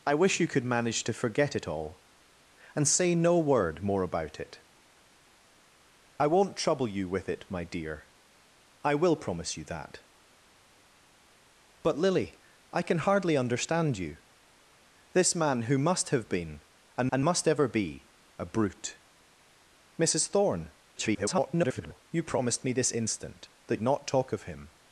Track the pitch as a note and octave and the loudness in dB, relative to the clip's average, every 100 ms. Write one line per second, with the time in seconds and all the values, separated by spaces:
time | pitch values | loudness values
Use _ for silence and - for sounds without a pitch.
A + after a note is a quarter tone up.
0 | - D3 F#3+ - E3 C#3+ B2 A#2+ A#2 A2 | 2 4 4 4 2 0 2 0 0 -2
1 | - A2+ A#2+ G#2 C#3 G#2+ F2+ D#2 D#2 - | -4 -2 -2 0 0 0 -4 -6 -6 -12
2 | - _ _ _ _ - - - C#3+ - | -20 _ _ _ _ -20 -8 0 2 2
3 | F3+ E3+ E3+ F3 D3+ C3 F2 D2+ G2+ G2 | 2 4 4 4 4 4 2 -2 0 0
4 | F#2 F2 D#2 - D2+ - _ _ _ _ | 0 -2 -6 -8 -12 -14 _ _ _ _
5 | _ _ _ _ _ _ _ _ _ _ | _ _ _ _ _ _ _ _ _ _
6 | _ - D3 F3+ G3 - - D3 B2 G2 | _ 0 2 4 2 0 0 0 -2 -2
7 | F#2 F#2+ F2+ E2+ - F2+ E2+ F2 D#2 D2+ | -2 -2 -4 -8 -6 -8 -6 -6 -6 -10
8 | - - _ _ _ _ _ _ D3 D3 | -14 -20 _ _ _ _ _ _ -2 2
9 | F3 D#3 - E2+ E2 - D#2 E2 - - | 2 2 -2 -6 -6 -10 -8 -10 -10 -16
10 | - _ _ _ _ _ _ _ _ _ | -20 _ _ _ _ _ _ _ _ _
11 | _ _ _ _ _ _ _ _ E3+ C3+ | _ _ _ _ _ _ _ _ -2 2
12 | F#3+ F3 F#2+ - - _ _ E3+ - F3 | 2 2 -2 -10 -20 _ _ -4 0 0
13 | G3 G3 F3+ C#3+ B2 A#2+ - E3 D#3+ G#2 | 2 2 2 2 2 -2 0 0 0 -2
14 | D#2+ D#2+ _ _ _ _ _ _ _ _ | -6 -8 _ _ _ _ _ _ _ _
15 | _ F#3 F3+ F3 D3+ B2+ A2+ C#3 D3+ F#3 | _ 2 2 2 2 0 2 2 2 0
16 | - C#3 - F#2 D#2+ D2 - _ _ - | 0 -2 0 -4 -4 -10 -18 _ _ -2
17 | B2 C3 D3 E3+ E3 D3+ C3 A2+ F2+ C#2 | 0 2 2 2 2 2 2 2 -2 -6
18 | - _ _ - F2 A2+ G2+ - - - | -18 _ _ -12 -4 0 0 -2 -14 -16
19 | _ _ _ _ _ _ _ _ _ - | _ _ _ _ _ _ _ _ _ -2
20 | E3 F#3+ - G3+ G3 F#2+ D#2+ - _ - | 0 0 0 2 2 0 -6 -16 _ -6
21 | - G#2 G2+ F#3 - E3+ E3 - - - | -2 0 0 0 0 0 0 -2 -12 -18
22 | _ E3 D#3 - B2 - C3 B2 A#2+ A#2 | _ -6 -2 -2 0 -2 -2 0 0 -2
23 | A2 - - - - _ - G#2+ A2+ C#3+ | -4 -6 -10 -16 -20 _ -4 0 0 0
24 | - C3+ C3 G#2+ - D2 D2+ _ _ | 0 -2 0 -6 -8 -14 -16 _ _